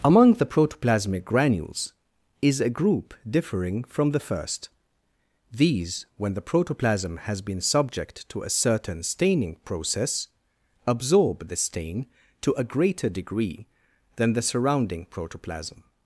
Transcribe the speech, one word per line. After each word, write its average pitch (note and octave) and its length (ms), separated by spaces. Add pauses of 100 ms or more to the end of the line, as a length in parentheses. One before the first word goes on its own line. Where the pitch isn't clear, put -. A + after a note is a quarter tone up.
Among A3 300
the D3+ 140
protoplasmic G#2+ 760
granules A2+ 680 (480)
is C#3 180
a A#2+ 120
group D#3 420 (160)
differing G#2 540
from D3 300
the D3+ 60
first. - 500 (800)
These, A2+ 560 (100)
when G2+ 160
the G2 80
protoplasm A2 760
has G2 260
been F#2+ 180
subject - 680
to C3 120
a - 80
certain G#2 540
staining D#3 600
process, - 640 (580)
absorb B2 640
the F2 60
stain E2+ 520 (340)
to C#3 120
a C3+ 100
greater C#3+ 460
degree F#2+ 580 (480)
than A#2 180
the A#2 80
surrounding A#2+ 640
protoplasm. E2 760 (220)